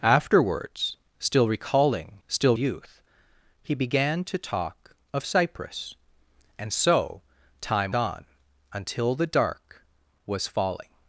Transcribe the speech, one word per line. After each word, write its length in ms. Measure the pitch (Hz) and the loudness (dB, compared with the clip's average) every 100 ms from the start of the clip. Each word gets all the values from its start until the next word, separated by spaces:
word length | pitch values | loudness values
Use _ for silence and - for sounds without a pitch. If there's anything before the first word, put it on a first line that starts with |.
Afterwards, 920 | 113 139 - 196 104 80 - - - - _ _ | 6 4 6 4 4 -2 -6 -8 -8 -8 _ _
still 280 | - 139 113 | 0 2 4
recalling 720 | 110 - 139 147 101 - 101 _ | 0 0 2 4 0 -6 -18 _
still 280 | - 135 113 | 2 2 4
youth, 440 | 135 95 - _ _ _ _ _ _ _ | 0 -4 -12 _ _ _ _ _ _ _
he 120 | - | -6
began 520 | 135 123 135 143 165 | -2 0 0 0 -2
to 120 | 180 - | -4 -6
talk 580 | - 98 82 - _ _ _ | -4 -4 -4 -8 _ _ _
of 120 | 139 | -6
Cyprus, 680 | - 185 170 - - - - - _ _ _ _ _ - | 0 0 0 -4 -12 -12 -14 -18 _ _ _ _ _ -12
and 140 | 107 | -6
so 480 | - 170 160 85 - _ _ _ _ | 0 4 4 2 -10 _ _ _ _
time 340 | - 107 98 | -2 0 0
on 300 | 120 110 80 - _ _ _ _ | 0 -2 -6 -16 _ _ _ _
until 440 | 101 98 - 120 131 | -10 -8 -2 -2 0
the 100 | 165 | 0
dark 580 | 147 104 - _ - _ _ _ _ - | 2 0 -4 _ -20 _ _ _ _ -6
was 200 | 98 - | -6 -4
falling. 480 | - 95 87 - _ | -2 -2 -4 -12 _